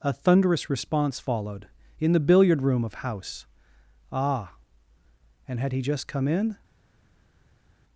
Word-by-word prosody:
A 140 Hz, -1 st, 0 dB
thunderous 180 Hz, -1 st, +3 dB
response 145 Hz, 0 st, -2 dB
followed 105 Hz, -5 st, -5 dB, 0.3 s
"In 160 Hz, +1 st, +2 dB
the 170 Hz, -, +5 dB
billiard 175 Hz, -1 st, +6 dB
room 130 Hz, -3 st, +1 dB
of 115 Hz, -, -7 dB
house!" 110 Hz, -7 st, -8 dB, 0.7 s
"Ah. 130 Hz, -7 st, -3 dB, 0.9 s
And 125 Hz, -2 st, -6 dB
had 135 Hz, +2 st, -2 dB
he 130 Hz, +1 st, -2 dB
just 140 Hz, +1 st, -3 dB
come 135 Hz, -1 st, -2 dB
in?" 200 Hz, +7 st, -1 dB
140 Hz, 130 wpm, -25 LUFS, 125-165 Hz, 0.9 s, billiard